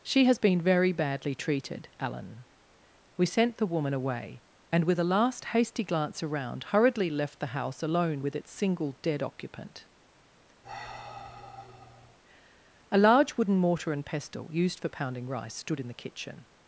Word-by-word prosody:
She 270 -1 +5
has 255 -2 +5
been 185 -5 +4
very 185 +1 +5
badly 145 -5 -2
treated, 140 0 -4
Alan." 110 - -8 0.7
We 180 0 +4
sent 230 +6 +2
the 220 - +1
woman 155 -5 -2
away, 130 -2 -5 0.3
and 170 0 +3
with 180 +1 +2
a 175 - +2
last 220 +8 +2
hasty 230 0 0
glance 165 -4 -3
around 145 -5 -5
hurriedly 210 -4 +3
left 145 0 -4
the 145 -2 -6
house 130 0 -5
alone 160 -3 0
with 140 +1 -4
its 150 - -8
single 175 -9 -2
dead 150 -4 -1
occupant. - - -11 3.0
A 200 - +4
large 250 +9 +7
wooden 205 -4 +3
mortar 175 -3 +1
and 145 0 -5
pestle, 150 +2 -8
used 175 +3 0
for 165 - -4
pounding 125 -4 -7
rice, 115 -4 -7
stood 155 -3 -5
in 130 -2 -8
the - - -10
kitchen. - - -12
165 Hz, 155 wpm, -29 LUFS, 140-190 Hz, 3.0 s, large